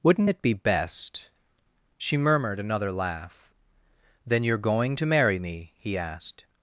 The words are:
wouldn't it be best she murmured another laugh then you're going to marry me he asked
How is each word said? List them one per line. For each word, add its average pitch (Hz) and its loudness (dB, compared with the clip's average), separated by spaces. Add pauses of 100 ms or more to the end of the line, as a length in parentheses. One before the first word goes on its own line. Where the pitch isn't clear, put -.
wouldn't 180 4
it 202 0
be 120 2
best - -2 (680)
she - -2
murmured 143 2
another 104 -2
laugh 90 -6 (720)
then 117 0
you're 117 2
going 113 0
to 156 -2
marry 135 2
me 85 -10
he 98 -4
asked 82 -8 (180)